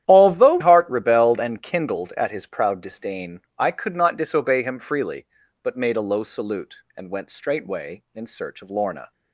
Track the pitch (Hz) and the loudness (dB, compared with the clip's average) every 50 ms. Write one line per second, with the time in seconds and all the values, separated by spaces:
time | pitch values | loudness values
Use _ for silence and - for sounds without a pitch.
0 | _ - 190 190 196 196 175 170 240 285 170 180 156 175 175 170 170 - 123 120 | _ 8 8 10 10 8 6 6 6 6 6 4 6 6 6 6 6 2 -6 -2
1 | 98 117 117 117 117 117 120 117 117 120 117 - - - - 170 160 120 101 87 | 0 2 4 4 4 4 2 0 -2 -6 -8 -10 -10 -6 -4 -4 -2 -4 -4 -6
2 | 90 87 - - - 101 107 98 - _ - - 113 101 101 90 90 95 - - | -6 -8 -6 -6 -6 -4 -6 -12 -14 _ -4 -2 0 0 0 -4 -10 -16 -16 -10
3 | - 101 95 95 92 87 87 87 _ _ _ - 127 156 - - - 214 175 175 | -10 -10 -8 -8 -10 -12 -14 -18 _ _ _ -2 -2 -2 -2 -4 -10 -8 -2 0
4 | 175 170 170 160 160 - - 151 127 135 131 131 117 131 127 123 - - 147 143 | 0 0 0 -2 -6 -2 -2 -2 0 0 0 0 0 -4 -10 -10 -8 -6 -4 -4
5 | 120 85 71 67 _ _ _ _ _ _ _ _ _ 123 - 127 123 120 113 110 | -4 -4 -6 -10 _ _ _ _ _ _ _ _ _ -8 -6 -2 -2 -2 -2 -2
6 | 104 98 101 107 110 - - - 110 104 107 92 78 _ - - _ _ _ - | -2 -2 -2 -2 -2 -6 -8 -10 -6 -6 -6 -8 -8 _ -18 -20 _ _ _ -18
7 | 95 90 95 98 - - - - - 143 143 156 98 90 98 85 73 73 90 104 | -12 -10 -10 -10 -10 -10 -16 -10 -6 -6 -6 -6 -6 -8 -8 -8 -8 -12 -16 -18
8 | _ _ _ 113 113 113 - - - 73 _ - - 95 98 104 104 98 82 69 | _ _ _ -16 -16 -16 -12 -12 -12 -12 _ -18 -16 -8 -4 -4 -4 -4 -6 -10
9 | 62 _ _ _ _ _ | -16 _ _ _ _ _